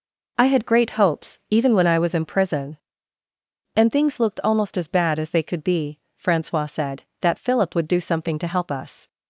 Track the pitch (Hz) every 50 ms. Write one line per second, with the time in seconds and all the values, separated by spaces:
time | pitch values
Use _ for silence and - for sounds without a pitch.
0 | _ _ _ _ _ _ _ - 247 269 269 254 - - 226 240 240 226 - -
1 | 208 170 147 - - - - _ _ _ 214 226 233 262 226 196 175 175 165 165
2 | 170 170 180 165 160 - - 190 190 185 170 143 139 139 151 _ _ _ _ _
3 | _ _ _ _ _ _ _ _ _ _ _ _ _ _ _ 220 226 233 - 285
4 | 302 302 - - 233 208 _ - - 220 220 214 208 - - 185 165 - - 180
5 | 170 165 156 151 156 - - 165 156 - - 160 - 185 180 165 151 147 151 _
6 | _ _ _ _ - 190 170 165 156 - - 156 151 147 - - 147 139 139 135
7 | _ _ _ _ - 226 226 - _ - 254 254 196 - - 170 160 156 180 175
8 | - - 170 160 - 165 156 151 - 165 175 180 175 - 143 135 - - - -
9 | - _ _ _ _